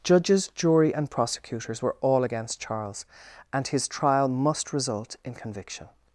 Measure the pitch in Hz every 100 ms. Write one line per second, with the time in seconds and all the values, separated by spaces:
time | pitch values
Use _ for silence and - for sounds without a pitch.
0 | - 180 175 196 - - 165 160 156 -
1 | 143 - 117 - - 117 - 113 123 -
2 | 135 131 123 117 113 - - 110 104 101
3 | - - - - - 139 131 139 - -
4 | 143 135 135 127 147 151 - 143 127 104
5 | 117 - 135 117 113 104 - - 98 _
6 | _